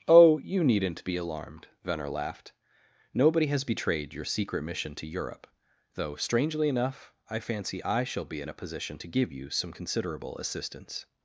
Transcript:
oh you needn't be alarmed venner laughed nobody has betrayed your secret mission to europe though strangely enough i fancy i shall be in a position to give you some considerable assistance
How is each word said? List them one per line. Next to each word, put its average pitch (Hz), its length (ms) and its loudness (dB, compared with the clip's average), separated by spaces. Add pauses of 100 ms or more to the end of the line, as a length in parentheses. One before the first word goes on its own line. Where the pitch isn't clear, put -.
oh 165 320 12
you 170 240 -2
needn't 95 400 4
be 90 120 -2
alarmed 80 520 -6 (160)
venner 78 240 -2
laughed 73 440 -6 (600)
nobody 156 360 4
has 139 160 0
betrayed 80 500 -2
your 76 100 -8
secret 90 380 -4
mission 76 340 -8
to - 100 -10
europe 80 400 -8 (500)
though 76 200 -4
strangely 151 540 0
enough 131 420 -4 (160)
i 110 100 -6
fancy 104 460 -6
i 113 200 -2
shall 95 200 -6
be 78 160 -8
in 73 80 -8
a 76 60 -10
position 78 440 -10
to 87 100 -12
give 123 240 -2
you 67 180 -10
some - 220 -6
considerable 82 680 -6
assistance - 680 -10 (200)